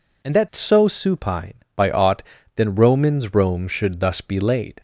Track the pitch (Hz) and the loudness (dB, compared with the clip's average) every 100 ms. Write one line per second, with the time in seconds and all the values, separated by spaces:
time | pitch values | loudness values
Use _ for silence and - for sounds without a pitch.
0 | _ _ 139 151 214 - - 208 214 - | _ _ -2 -2 -2 -8 2 4 4 0
1 | 190 185 - 90 95 - _ - 98 - | -4 -2 -4 -6 -10 -20 _ -2 -2 2
2 | 95 98 - - _ - 110 98 117 131 | 2 0 -8 -20 _ -4 -2 4 4 4
3 | 151 147 110 104 95 90 90 - 101 87 | 0 -2 0 0 0 -2 -6 -4 -4 -2
4 | 92 - - 98 101 127 - - | -4 -4 -6 -4 -2 -2 -6 -14